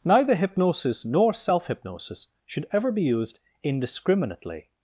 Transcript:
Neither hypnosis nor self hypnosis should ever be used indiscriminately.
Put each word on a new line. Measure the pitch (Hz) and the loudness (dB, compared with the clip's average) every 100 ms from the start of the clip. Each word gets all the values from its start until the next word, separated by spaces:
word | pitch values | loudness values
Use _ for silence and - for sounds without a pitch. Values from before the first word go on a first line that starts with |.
Neither | - 220 277 | 6 4 4
hypnosis | 190 190 - 180 165 131 117 | 0 0 2 0 2 -2 -4
nor | 113 147 226 | -2 2 2
self | - - 180 - | 2 0 0 -2
hypnosis | 117 95 87 - - - _ | -8 -8 -10 -10 -10 -12 _
should | - - - | -8 -8 -2
ever | 208 254 | -2 0
be | 214 | 0
used | 151 117 113 - _ _ | 0 0 -2 -8 _ _
indiscriminately. | 147 139 123 - - 196 123 87 87 82 _ _ | -4 -2 -2 -2 0 0 0 -6 -10 -12 _ _